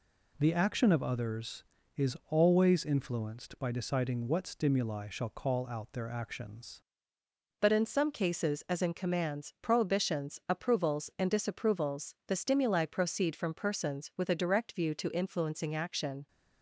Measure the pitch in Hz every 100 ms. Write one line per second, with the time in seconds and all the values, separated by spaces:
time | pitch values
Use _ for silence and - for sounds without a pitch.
0 | _ _ _ - 151 170 202 - 226 156
1 | 131 123 113 110 110 - _ _ _ -
2 | 135 135 _ 156 170 175 185 175 151 139
3 | - 120 110 113 - - 127 123 - 131
4 | 127 123 117 170 - - 147 135 113 107
5 | 104 - 113 - 139 127 123 117 101 123
6 | 117 120 117 - 110 110 - - _ _
7 | _ _ _ _ _ _ 208 214 - 285
8 | 294 - 180 175 156 147 - 175 175 170
9 | 185 175 165 147 - _ - 233 190 196
10 | - 151 143 - - 185 - 226 165 147
11 | - - 185 208 - - 220 190 147 143
12 | - - - 190 - 277 254 180 160 -
13 | 175 - 175 - 165 160 202 202 151 139
14 | - - 180 170 175 202 - - 160 151
15 | 185 170 185 180 160 156 156 156 170 -
16 | 143 139 143 _ _ _